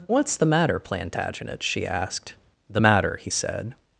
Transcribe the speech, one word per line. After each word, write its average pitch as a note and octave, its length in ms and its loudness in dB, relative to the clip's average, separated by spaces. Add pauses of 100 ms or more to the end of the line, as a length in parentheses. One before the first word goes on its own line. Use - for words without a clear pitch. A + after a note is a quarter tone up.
"What's C4 280 2
the D#3+ 120 2
matter, D#3 320 2
Plantagenet?" - 800 -6
she - 240 -4
asked. F#2 480 -6 (340)
"The A2 140 0
matter!" G#2 380 6
he - 140 -12
said. G2 480 -6 (240)